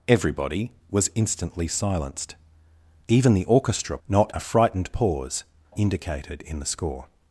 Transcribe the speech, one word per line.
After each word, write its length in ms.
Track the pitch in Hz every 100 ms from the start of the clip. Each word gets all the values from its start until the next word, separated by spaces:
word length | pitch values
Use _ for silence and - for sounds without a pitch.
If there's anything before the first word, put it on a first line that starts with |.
| -
Everybody 640 | 117 82 73 69 90 120 _ _
was 220 | 101 -
instantly 540 | - 110 - 85 90 82
silenced. 680 | - 101 92 69 - - - _ _ _ _ _ _ -
Even 260 | 120 127
the 120 | 98
orchestra 520 | - 123 - - - 69 -
not 260 | 98 107
a 60 | -
frightened 520 | - 117 113 95 87
pause 520 | - 110 71 65 - - _ _ -
indicated 680 | 104 92 - 71 - 73
in 180 | - 78
the 60 | 71
score. 420 | - 80 65 - _ _